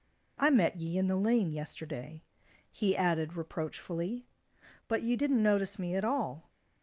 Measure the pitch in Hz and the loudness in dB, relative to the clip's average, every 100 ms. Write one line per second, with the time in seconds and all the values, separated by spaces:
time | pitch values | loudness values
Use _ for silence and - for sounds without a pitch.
0 | _ _ _ - 294 262 170 175 165 180 | _ _ _ 0 4 4 4 0 -2 0
1 | 190 190 214 240 175 151 151 - 151 131 | 0 2 2 2 2 -2 -6 -10 -8 -6
2 | 131 160 _ _ _ _ _ - 202 - | -8 -14 _ _ _ _ _ -2 0 2
3 | 180 160 156 170 160 - 156 - - 170 | 2 2 -2 -4 -6 -4 -4 -6 -6 -4
4 | 175 247 - _ _ _ - - _ 220 | -2 -4 -10 _ _ _ -20 -20 _ -2
5 | 226 247 285 254 214 202 190 - 175 185 | 0 0 2 4 4 4 0 -4 -4 -2
6 | 214 277 151 147 - _ _ _ | 0 -2 -2 -6 -16 _ _ _